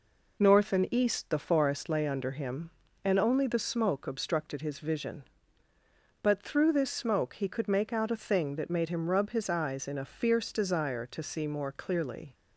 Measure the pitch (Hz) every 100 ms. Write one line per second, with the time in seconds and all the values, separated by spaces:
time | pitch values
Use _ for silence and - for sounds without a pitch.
0 | _ _ _ _ 202 202 202 185 185 240
1 | 240 - - 147 - 165 147 143 - 156
2 | 151 139 131 131 131 131 165 _ _ _
3 | 196 185 220 262 269 226 - 233 220 143
4 | - 135 - 160 - 143 151 139 151 151
5 | 127 - - _ _ _ _ _ _ _
6 | _ _ 208 202 - 294 311 294 269 -
7 | 233 202 127 - 196 - 208 196 220 226
8 | 220 226 - 196 147 143 - 170 165 170
9 | 165 185 208 233 208 175 147 135 139 143
10 | 135 - 233 233 - - 190 175 147 123
11 | 120 - 151 160 151 147 139 - - 180
12 | 139 - 143 - _